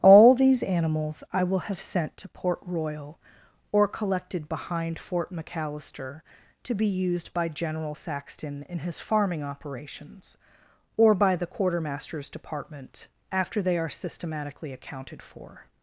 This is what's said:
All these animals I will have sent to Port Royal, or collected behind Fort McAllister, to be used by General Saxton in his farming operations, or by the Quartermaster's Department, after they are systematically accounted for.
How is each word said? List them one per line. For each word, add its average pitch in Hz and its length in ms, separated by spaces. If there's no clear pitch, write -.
All 208 300
these 262 300
animals 156 680
I 190 120
will 180 260
have 190 120
sent - 360
to - 120
Port - 360
Royal, 156 540
or 208 160
collected 185 640
behind 165 480
Fort - 340
McAllister, 151 920
to 240 120
be 208 120
used 180 480
by 170 120
General 156 460
Saxton 143 800
in 175 100
his 170 220
farming 190 420
operations, 143 920
or 220 200
by 190 200
the 170 120
Quartermaster's 160 840
Department, - 800
after 190 300
they 175 160
are 165 120
systematically 151 840
accounted 135 500
for. - 460